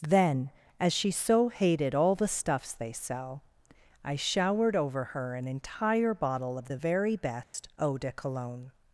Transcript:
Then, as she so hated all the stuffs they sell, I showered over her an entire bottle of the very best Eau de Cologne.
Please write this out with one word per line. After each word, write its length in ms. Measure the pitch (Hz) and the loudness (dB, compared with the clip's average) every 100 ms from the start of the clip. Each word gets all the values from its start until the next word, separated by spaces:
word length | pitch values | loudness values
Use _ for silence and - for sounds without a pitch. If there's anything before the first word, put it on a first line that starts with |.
Then, 480 | 151 190 180 135 135 - _ _ | 6 6 6 2 -2 -10 _ _
as 140 | 180 | 0
she 180 | - 202 | 2 0
so 380 | - - 226 240 | 0 4 4 4
hated 440 | - 185 160 139 | 2 2 4 2
all 220 | 139 175 | 4 4
the 120 | 196 214 | 4 0
stuffs 460 | - - 135 - | 0 0 -2 -2
they 180 | - 117 | -10 -8
sell, 520 | 113 - 127 131 135 _ _ _ - _ _ | -8 -6 -6 -6 -12 _ _ _ -20 _ _
I 120 | 139 | -6
showered 600 | 143 - 196 185 208 226 | -4 0 2 2 2 2
over 280 | 202 147 135 | 2 0 -2
her 300 | 123 143 127 | -4 -4 -4
an 120 | 127 127 | -4 -6
entire 680 | 135 - - 214 226 233 | -6 -8 -4 0 2 0
bottle 420 | 208 139 131 127 127 | 0 -2 -2 -4 -6
of 120 | 123 | -6
the 100 | |
very 420 | 131 165 180 214 220 | -4 0 0 0 0
best 540 | 135 120 - - - - | -4 -6 -10 -14 -14 -2
Eau 180 | 151 135 | -2 0
de 140 | 131 | -4
Cologne. 600 | - 139 131 123 123 131 _ _ | -6 -6 -4 -6 -10 -14 _ _